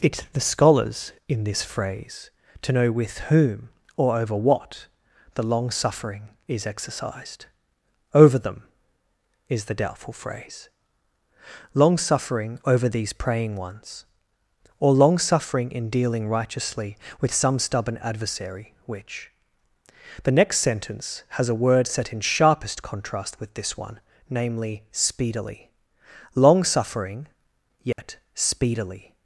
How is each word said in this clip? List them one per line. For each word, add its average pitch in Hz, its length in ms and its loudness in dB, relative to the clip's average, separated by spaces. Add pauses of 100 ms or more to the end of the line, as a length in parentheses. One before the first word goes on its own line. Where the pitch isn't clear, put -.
It - 320 0
the 131 80 -2
scholars 127 720 4 (160)
in 110 140 -2
this 104 180 -4
phrase - 680 -8 (320)
to - 80 -2
know 123 200 2
with 113 280 -4 (100)
whom 123 400 4 (260)
or 123 220 2
over 110 180 -2
what 120 520 0 (480)
the 113 100 -2
long 117 240 -2
suffering 107 600 -6 (180)
is 113 180 -6
exercised. - 800 -12 (640)
"Over 147 280 10
them" 101 240 -8 (840)
is 113 180 -4
the 107 100 -6
doubtful - 360 -8
phrase. - 580 -14 (1040)
Long 160 240 6
suffering 120 680 -2
over 123 240 4
these 110 240 -4
praying 113 440 -2
ones? 95 480 -14 (720)
Or, 143 120 4
long 143 280 6
suffering 127 520 -2
in 113 200 -6
dealing 117 360 0
righteously 110 680 -6 (220)
with 131 120 -2
some 131 280 0
stubborn 117 380 -2
adversary 107 760 -8 (140)
which? - 420 -12 (960)
The 135 80 2
next 185 280 4
sentence - 680 -4 (120)
has 127 100 0
a 113 140 -2
word 127 240 4
set - 260 -4
in 110 100 -8
sharpest - 600 2
contrast - 580 -10
with 107 140 -14
this - 240 -8
one, 107 220 -14 (320)
namely 113 600 -4
"speedily." - 800 -4 (640)
"Long 151 300 8
suffering" 113 640 -4 (560)
yet - 320 -6 (180)
"speedily." 110 800 -4 (120)